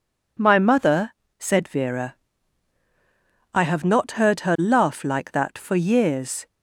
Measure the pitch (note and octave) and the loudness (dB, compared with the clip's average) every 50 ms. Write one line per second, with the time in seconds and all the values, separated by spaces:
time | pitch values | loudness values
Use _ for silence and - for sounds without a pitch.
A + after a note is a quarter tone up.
0 | _ _ _ _ _ _ _ - G#3+ G#3+ G3+ G3 F#3+ G#3+ C4 C#4 - D#3 D3 E3 | _ _ _ _ _ _ _ 0 4 4 6 6 6 4 2 4 2 2 2 2
1 | G#3 A#3 _ _ _ _ _ _ - - G3 F#3+ E3+ - - C#3+ C3 B2 B2 B2+ | -2 -6 _ _ _ _ _ _ -4 0 0 0 0 -2 -6 -4 -4 -4 -4 -6
2 | B2+ B2+ - _ _ _ _ _ _ _ _ _ _ _ _ _ _ _ _ _ | -8 -8 -12 _ _ _ _ _ _ _ _ _ _ _ _ _ _ _ _ _
3 | _ _ _ _ _ _ _ _ _ _ - F#3 F3+ C#3+ F3 D#3+ D#3+ F3+ G#3 B3 | _ _ _ _ _ _ _ _ _ _ -2 -2 0 0 -2 -2 0 0 0 0
4 | - - - A3+ A3 G#3+ G#3 - - F#3 E3+ D#3+ E3+ G#3 C4 B3 G3+ D3 - - | 0 -4 -4 0 0 0 0 0 -2 -2 -2 0 0 2 2 2 2 0 -2 -6
5 | - C#3 C3+ C3+ - - - C#3+ C#3 - _ - - - F#3+ F3+ E3+ F#3 A#3 B3 | -6 -4 -4 -4 -6 -4 -4 -4 -4 -4 _ -18 -8 -4 -2 -2 0 0 0 2
6 | A3+ E3 C#3 C3 C3 C3 - - - _ _ _ | 2 0 -2 -4 -6 -8 -12 -12 -12 _ _ _